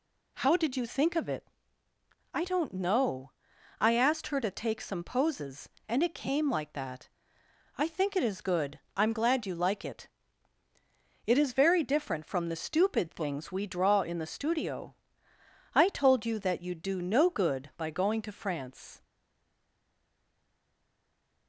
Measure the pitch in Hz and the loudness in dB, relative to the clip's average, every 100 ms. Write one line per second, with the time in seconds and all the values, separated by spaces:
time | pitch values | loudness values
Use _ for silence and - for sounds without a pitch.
0 | _ _ _ - 262 339 311 254 233 - | _ _ _ 0 2 4 2 -2 -4 0
1 | 320 339 170 135 _ _ _ _ _ _ | 2 0 -2 -6 _ _ _ _ _ _
2 | _ _ _ 285 370 370 320 180 180 226 | _ _ _ -6 -2 0 -2 -2 0 2
3 | 247 131 139 _ _ _ - - 226 233 | 2 -2 -10 _ _ _ -20 -2 0 2
4 | 262 320 - 277 226 - 226 226 - 180 | 2 0 -2 -2 -2 -2 -4 -4 -4 -6
5 | 170 247 320 269 139 135 - _ - 240 | -2 0 0 -2 -8 -10 -18 _ -4 0
6 | 339 - 262 277 302 175 151 147 135 127 | 0 -2 -4 0 0 0 -4 -6 -6 -8
7 | - _ _ _ _ _ _ - 320 - | -16 _ _ _ _ _ _ -4 -4 0
8 | 392 381 240 190 - 175 143 147 _ - | 0 2 0 0 0 0 0 -6 _ 0
9 | 214 226 233 262 202 170 180 202 147 - | 0 2 2 2 -2 0 0 0 -6 -10
10 | - _ _ _ _ _ _ _ _ _ | -18 _ _ _ _ _ _ _ _ _
11 | _ _ - 254 285 254 311 359 247 285 | _ _ 0 2 2 4 4 4 2 0
12 | - 156 - 185 170 165 - 311 381 233 | 0 -6 -2 -2 -2 -4 -2 2 2 2
13 | 165 - 147 143 - 185 202 180 190 208 | -2 -4 -4 -4 -4 -4 -4 0 4 4
14 | 170 175 160 - 294 320 180 127 - _ | 2 -4 -6 -4 -2 -2 -2 -4 -8 _
15 | _ _ _ _ - _ _ 254 370 - | _ _ _ _ -20 _ _ 2 2 4
16 | 269 262 226 220 196 180 175 170 190 190 | 4 4 2 -2 -2 -2 -4 -4 -4 -2
17 | 180 220 359 349 175 135 135 - 160 151 | 0 2 2 4 0 0 -6 -8 -6 0
18 | 196 220 208 196 208 170 131 - - - | 0 0 -6 -8 -4 -4 -6 -12 -20 -20
19 | _ _ _ _ _ _ _ _ _ _ | _ _ _ _ _ _ _ _ _ _
20 | _ _ _ _ _ _ _ _ _ _ | _ _ _ _ _ _ _ _ _ _
21 | _ _ _ _ | _ _ _ _